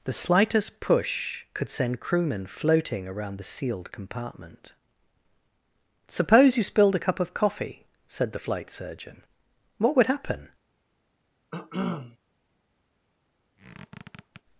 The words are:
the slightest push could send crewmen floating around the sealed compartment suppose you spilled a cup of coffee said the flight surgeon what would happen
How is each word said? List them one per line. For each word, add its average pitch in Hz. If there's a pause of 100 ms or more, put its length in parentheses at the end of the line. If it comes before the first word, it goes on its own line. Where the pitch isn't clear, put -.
the 127
slightest -
push - (100)
could -
send 120
crewmen 139
floating 151
around 98
the 98
sealed 101
compartment 101 (1400)
suppose 247
you 226
spilled 202
a 175
cup -
of 175
coffee - (220)
said 117
the -
flight 92
surgeon - (540)
what 269
would 254
happen 247 (4000)